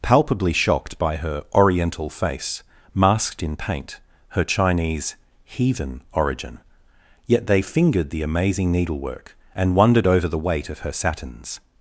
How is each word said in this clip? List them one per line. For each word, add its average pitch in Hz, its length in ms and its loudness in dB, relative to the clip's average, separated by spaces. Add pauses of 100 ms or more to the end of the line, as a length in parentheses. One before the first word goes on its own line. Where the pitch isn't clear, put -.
Palpably 107 520 2
shocked - 440 0
by 78 200 -2
her 78 260 -6 (100)
Oriental 87 560 4
face - 540 -6 (300)
masked 98 500 2
in 78 120 -4
paint, - 440 -8 (300)
her 90 140 -2
Chinese 85 720 -2 (280)
"heathen" 78 580 -4 (120)
origin, 64 460 -4 (680)
yet 113 200 2
they 98 140 4
fingered 110 500 2
the 78 120 -4
amazing 90 480 0
needlework 78 680 -4 (180)
and 92 200 0
wondered 110 320 6
over 90 220 4
the 80 100 -2
weight 80 300 -4
of 76 120 -12
her 73 120 -6
satins. - 680 -8 (200)